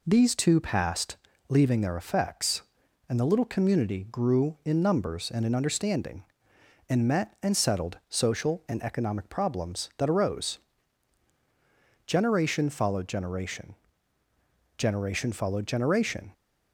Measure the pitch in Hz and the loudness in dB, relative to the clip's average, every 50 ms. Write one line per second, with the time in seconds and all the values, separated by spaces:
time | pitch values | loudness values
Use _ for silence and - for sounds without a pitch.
0 | _ 165 202 240 247 233 - - - 175 165 160 - - - 98 87 85 85 - | _ 4 6 6 6 6 2 2 4 4 4 4 2 2 0 0 0 0 -2 -4
1 | - - - _ _ _ _ _ _ - 131 139 143 127 123 113 101 92 87 87 | -6 -8 -10 _ _ _ _ _ _ 2 4 4 4 4 4 2 0 0 -2 -4
2 | - - - 185 110 - - _ - - - - - _ _ _ _ _ _ _ | -6 -2 0 0 0 -2 -6 _ -4 -4 -4 -6 -10 _ _ _ _ _ _ _
3 | _ - 120 117 120 147 202 240 240 - - 196 190 196 202 170 117 98 101 95 | _ -2 0 0 4 4 4 2 2 0 0 2 2 4 4 4 2 0 -2 -6
4 | 95 110 - 123 120 123 127 127 139 151 156 _ _ 156 151 165 175 202 190 131 | -6 -8 -4 0 2 4 4 4 2 0 -4 _ _ 0 0 2 2 2 2 2
5 | 90 82 82 85 - - - 117 113 113 120 127 135 151 - - - 208 202 135 | 0 -2 -6 -6 -8 -6 -2 -2 0 0 0 0 0 -2 -2 -2 -2 -2 -2 -2
6 | 95 - 64 95 - _ _ _ _ _ _ _ _ _ _ _ _ _ 131 123 | -4 -6 -12 -14 -16 _ _ _ _ _ _ _ _ _ _ _ _ _ 2 2
7 | 117 120 139 175 220 - _ _ - 202 202 - - 131 104 90 82 87 - - | 4 4 2 0 0 -4 _ _ -2 -2 0 2 2 2 2 0 -2 -6 -8 -12
8 | _ _ - - - 117 110 - - 151 165 - _ - 120 113 117 113 - - | _ _ -2 0 2 2 0 0 -2 -2 -2 -4 _ -8 -6 -6 -6 -6 -4 -4
9 | 117 107 107 101 95 _ - - 202 190 123 90 82 87 87 - - - _ - | -4 -2 -4 -4 -8 _ -4 -2 -2 -2 -2 -4 -6 -6 -6 -10 -10 -10 _ -2
10 | 139 143 165 196 202 131 80 - - - - - _ _ _ _ _ _ _ _ | -2 0 2 2 0 0 -2 -4 -6 -8 -8 -10 _ _ _ _ _ _ _ _
11 | _ _ _ _ _ _ _ _ _ _ _ _ _ _ _ _ _ _ _ _ | _ _ _ _ _ _ _ _ _ _ _ _ _ _ _ _ _ _ _ _
12 | _ - - 170 214 233 220 185 160 147 - - 151 143 - - 110 101 98 98 | _ 0 0 2 2 2 2 2 2 0 0 0 -2 -2 0 0 0 0 0 -2
13 | 92 - - 101 90 90 90 92 92 - - - - - 101 _ _ _ _ _ | -4 -4 -4 -4 -4 -4 -4 -6 -6 -6 -10 -12 -14 -18 -20 _ _ _ _ _
14 | _ _ _ _ _ _ _ _ _ _ _ _ _ _ _ - - 113 101 101 | _ _ _ _ _ _ _ _ _ _ _ _ _ _ _ 0 0 0 0 0
15 | 98 98 98 - - 123 107 - 110 95 98 104 107 - - 120 120 143 185 226 | -2 -2 -4 -2 -4 -4 -4 -2 -4 -2 -2 -4 -4 -2 -2 0 0 2 2 0
16 | 220 - - - - 101 - _ _ _ _ _ _ _ | 0 -2 -6 -8 -12 -14 -20 _ _ _ _ _ _ _